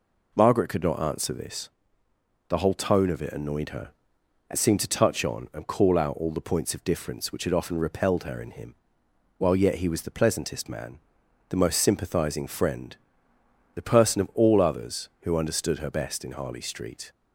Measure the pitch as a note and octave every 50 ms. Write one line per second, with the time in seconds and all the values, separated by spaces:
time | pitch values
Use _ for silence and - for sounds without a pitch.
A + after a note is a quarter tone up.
0 | _ _ _ _ _ _ _ G2+ G#2+ A#2 B2 - F2 - - F2+ D#2+ E2+ D2+ -
1 | D#2+ D#2 - - - - B1+ A#1+ - D2+ - - - - _ _ _ _ _ _
2 | _ _ _ _ _ _ _ _ _ _ F2 E2+ F#2 F#2+ F#2+ - - - G#2+ G2
3 | F#2+ F#2 E2 C#2 D2+ - - C#2+ D2 D2 D2 D2 D2+ - - B1 - - _ _
4 | _ _ _ _ _ _ _ _ _ _ - - - - G#2+ F#2+ - - - -
5 | A2+ G2 - - - D2 A1+ A1+ B1 - - D2+ - - - - G#2 F#2 F2+ E2+
6 | D#2 D2 - - E2 E2 D#2 D#2+ - - F#2+ E2+ - - - D#2 _ - E2 -
7 | - - B1 A#1 - - - - - F2+ F2 F2 - - F2+ E2 D#2+ D2+ - -
8 | G#2 F#2+ F2+ E2+ - C#2+ B1 A#1 A#1 A#1 - - A1 A#1 - _ _ _ _ _
9 | _ _ _ _ _ _ _ _ F#2+ F2+ F#2 F#2+ G2 F#2+ - E2+ F#2 F2 E2 D#2+
10 | - - _ - A#2+ A2 - - C#2+ - - - - - - - A#1 A#1 A#1+ -
11 | _ _ _ _ _ _ _ _ _ _ - F#2 F2+ E2+ - - - A2 G#2 -
12 | - - - F2+ D#2 D2+ C#2+ D#2 C#2 C2+ - - F#2 D#2+ B1+ B1 B1+ B1+ - _
13 | _ _ _ _ _ _ _ _ _ _ _ _ _ _ _ - - - - A#2
14 | A2+ G#2+ - G#2 F#2+ - _ - A2+ A2 A2 G2+ F2+ D#2+ C#2 A#1+ A1+ A#1 - -
15 | - - _ _ - F2 E2+ D#2+ D#2+ D#2 D#2 - - F2 D2+ C#2 D2+ C#2+ - C#2+
16 | C2+ C2 - - - B1+ B1+ C2+ C#2 B1+ A#1+ A#1+ - - - - A1+ A1 - -
17 | - - _ _ _ _